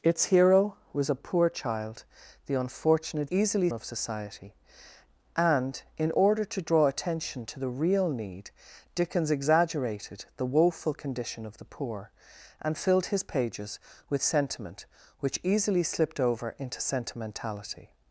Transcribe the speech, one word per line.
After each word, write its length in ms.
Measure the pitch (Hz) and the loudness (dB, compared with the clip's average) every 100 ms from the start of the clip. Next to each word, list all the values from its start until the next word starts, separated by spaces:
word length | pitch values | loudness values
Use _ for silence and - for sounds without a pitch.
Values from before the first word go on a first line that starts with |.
Its 220 | 165 170 | 2 2
hero 520 | - 180 180 190 202 - _ | 4 6 8 6 4 -4 _
was 180 | 143 139 | -2 0
a 120 | 135 | -2
poor 240 | - 175 170 | 0 2 2
child, 580 | 170 127 110 107 113 - - - - - | 0 -4 -4 -6 -10 -20 -20 -20 -20 -4
the 80 | |
unfortunate 760 | 131 127 - 160 160 - 151 147 | -2 -2 0 2 2 2 -6 -2
easily 400 | 185 208 202 175 | 0 2 2 0
of 140 | 113 | -2
society; 680 | - 113 - 107 104 - 101 _ _ - - - _ _ _ - | -8 -8 -6 -6 -6 -12 -18 _ _ -20 -20 -20 _ _ _ 0
and, 460 | 170 143 127 - - - | 4 4 0 -6 -16 -2
in 140 | 160 | 0
order 320 | - 196 214 | 4 4 2
to 180 | 208 - | -2 -4
draw 260 | 165 160 143 | 2 4 4
attention 580 | - 180 165 - 160 | 2 -4 -4 -6 -10
to 120 | - 135 | -10 -6
the 120 | 131 | -4
real 400 | 127 165 196 180 | 0 0 2 0
need, 420 | 127 101 92 - _ - - _ | -2 -4 -8 -14 _ -20 -20 _
Dickens 360 | - 170 180 156 | -4 0 0 0
exaggerated 960 | 143 139 160 170 156 123 104 - 101 - | 0 4 4 4 0 -4 -4 -10 -14 -16
the 160 | - 127 | -6 2
woeful 420 | 143 175 - 160 | 4 4 2 -4
condition 540 | 139 143 123 117 - 110 | -4 -6 -4 -6 -8 -10
of 120 | - | -12
the 120 | - | -18
poor, 400 | - 131 107 104 _ - - - _ | -8 -6 -6 -10 _ -20 -20 -20 _
and 140 | 156 156 | -4 -2
filled 300 | - 185 - | 2 2 2
his 160 | 196 | -4
pages 560 | - 147 120 - 104 - - - _ | -2 -2 -2 -4 -10 -12 -18 -20 _
with 140 | 143 | -2
sentiment 640 | - 151 139 - 92 90 - _ - _ | 2 0 0 -6 -10 -12 -20 _ -20 _
which 180 | 139 - | -4 -2
easily 400 | 180 208 208 180 | 0 2 2 2
slipped 340 | 165 - 156 - | 0 0 0 2
over 380 | 123 113 117 - | 0 0 -6 -6
into 220 | 131 - | -8 -6
sentimentality. 1120 | - 135 117 120 110 - 113 104 101 - - _ _ | -4 -2 -4 -8 -8 -6 -8 -8 -10 -14 -14 _ _